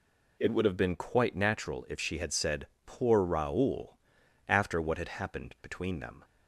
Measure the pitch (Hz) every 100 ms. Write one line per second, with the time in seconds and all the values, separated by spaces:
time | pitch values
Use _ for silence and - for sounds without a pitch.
0 | _ _ _ _ 110 113 107 92 92 85
1 | - 123 120 87 101 110 - 65 - 76
2 | - 80 82 - 82 73 - _ - -
3 | 123 110 90 80 73 85 131 65 - _
4 | _ _ _ _ - 98 104 85 78 80
5 | 82 - 98 71 64 - - - 92 87
6 | 58 - - _